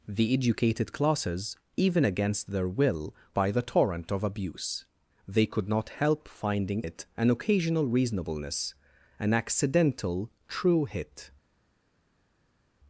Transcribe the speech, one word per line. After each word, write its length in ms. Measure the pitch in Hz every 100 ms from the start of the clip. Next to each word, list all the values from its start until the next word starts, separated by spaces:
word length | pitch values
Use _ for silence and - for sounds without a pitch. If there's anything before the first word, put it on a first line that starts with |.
| -
The 260 | 101 113
educated 580 | 135 120 110 117 110 110
classes, 640 | - 147 151 - 87 104 - _ -
even 260 | 190 175
against 480 | 123 92 104 101 -
their 160 | 98 92
will, 460 | 104 139 82 76 - _
by 160 | - 98
the 140 | 113
torrent 480 | - 180 117 85 82
of 120 | 98
abuse; 600 | 104 104 92 - - - - _ _ _ -
they 200 | 101 107
could 200 | - 98
not 220 | 110 -
help 380 | - 151 156 -
finding 560 | - 104 101 95 101
it 240 | 85 - -
an 160 | - 117
occasional 560 | 120 - 202 165 160 135
reasonableness, 880 | 123 127 101 82 78 71 - - - _ _ _ _
an 120 | 107
accidental 1000 | 113 - - 139 170 156 - 95 87 110 _ _
true 340 | - 180 170
hit. 480 | 139 90 76 - - - _ _ _ _ _ _ _ _ _ _ _ _ _ _